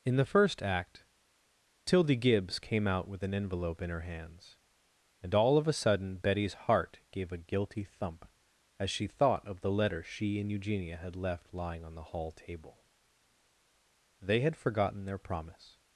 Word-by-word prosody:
In 125 -1 +2
the 135 0 +5
first 200 - +5
act 90 -3 -3 0.8
'Tildy 175 -6 +6
Gibbs 115 -5 +3
came 110 -2 0
out 95 -1 0
with 100 -2 -10
an 100 0 -3
envelope 90 -3 -3
in 90 - -4
her 85 0 -6
hands, 85 +2 -13 0.6
and 90 +2 -4
all 125 +8 +7
of 155 +1 +4
a 155 - +4
sudden 95 -6 +1
Betty's 100 +1 +1
heart - - +1
gave 95 -2 -6
a 85 -1 -10
guilty 100 +2 -3
thump 90 -4 -9 0.5
as 95 -1 -1
she 105 - -1
thought 135 +1 +3
of 100 -2 -10
the 100 -2 0
letter 100 -5 +1
she 105 -1 -3
and 105 0 -3
Eugenia 100 -4 -4
had 90 +1 -11
left 90 -1 -5
lying 85 -2 -6
on 80 0 -14
the 80 -3 -15
hall 80 -2 -5
table. 80 -1 -15 1.4
They 105 +5 +3
had 160 +3 +2
forgotten 100 -6 -1
their 95 0 -5
promise. 85 -3 -10
95 Hz, 175 wpm, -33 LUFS, 85-105 Hz, 1.4 s, all